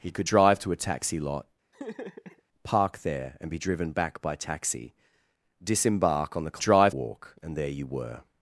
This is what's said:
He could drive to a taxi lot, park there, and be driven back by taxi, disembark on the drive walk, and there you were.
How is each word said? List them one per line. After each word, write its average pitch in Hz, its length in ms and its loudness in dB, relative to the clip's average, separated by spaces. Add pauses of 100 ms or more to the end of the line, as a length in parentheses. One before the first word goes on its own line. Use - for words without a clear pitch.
He 87 100 -6
could 95 140 -2
drive 98 380 6
to 95 100 -4
a 85 60 0
taxi 82 420 -4
lot, 71 280 -4 (1160)
park 101 360 2
there, 69 400 -6
and 80 120 -8
be 82 80 -6
driven 85 320 -2
back 82 320 -2
by 76 120 -2
taxi, - 600 -6 (680)
disembark 92 720 2
on 82 100 -4
the 78 120 -10
drive 101 380 6
walk, 58 500 -8
and 80 160 -8
there 73 140 -2
you 69 160 -6
were. 60 360 -8 (180)